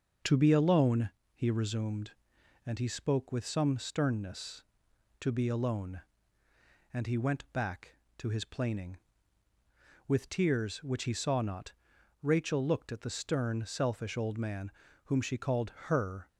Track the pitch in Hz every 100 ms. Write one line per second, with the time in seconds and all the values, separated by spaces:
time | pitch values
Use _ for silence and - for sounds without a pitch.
0 | _ _ - 135 151 151 160 175 131 117
1 | 113 _ _ _ 120 113 107 113 110 107
2 | 107 - _ _ _ _ - 113 120 -
3 | - 139 - 127 - - 147 127 - -
4 | 139 110 98 - - - _ _ _ _
5 | _ _ 135 120 120 117 123 110 92 92
6 | - _ _ _ _ _ _ _ _ 123
7 | 113 117 131 143 - 127 104 87 - _
8 | _ - 120 110 - - 123 104 90 92
9 | _ _ _ _ _ _ _ _ - -
10 | - 135 - - 180 123 110 - 143 127
11 | - 110 - 131 110 95 - _ _ _
12 | _ _ 143 165 160 143 135 160 - 113
13 | 131 - - 147 120 113 107 - 131 110
14 | 110 - 110 110 110 101 98 - - -
15 | _ 135 123 123 - 123 110 - - 151
16 | 95 95 -